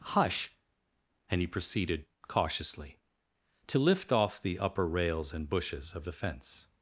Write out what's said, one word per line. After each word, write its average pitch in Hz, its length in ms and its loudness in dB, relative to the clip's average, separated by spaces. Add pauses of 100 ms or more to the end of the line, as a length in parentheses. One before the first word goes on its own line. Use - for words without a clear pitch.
"Hush!" - 540 0 (720)
and 90 120 2
he 87 60 0
proceeded 85 580 -4 (220)
cautiously - 720 -2 (680)
to 147 100 0
lift 180 340 4
off 107 300 4
the 90 160 0
upper 95 300 2
rails 80 440 0
and 78 160 -6
bushes 78 460 -4
of 78 120 -8
the 85 80 -6
fence. - 560 -8 (140)